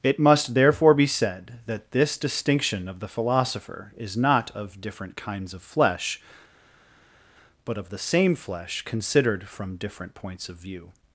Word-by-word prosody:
It 135 0 +2
must 150 -4 +5
therefore 150 +4 +7
be 145 0 +4
said 115 -3 -3
that 110 -1 -8
this 150 +3 +2
distinction 140 -9 -1
of 95 -1 -14
the 105 - -8
Philosopher 125 -1 -3
is 110 -2 -9
not 125 -1 +3
of 100 -2 -12
different 95 -3 -11
kinds 95 -3 -9
of 95 - -15
flesh, - - 0 1.4
but 115 -2 -6
of 95 -3 -10
the 100 - -11
same 175 - +2
flesh 90 - -8
considered 110 -3 0
from 95 -3 -11
different 100 -1 -11
points 90 -2 -12
of 90 - -15
view. 90 0 -15
110 Hz, 155 wpm, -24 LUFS, 95-135 Hz, 1.4 s, therefore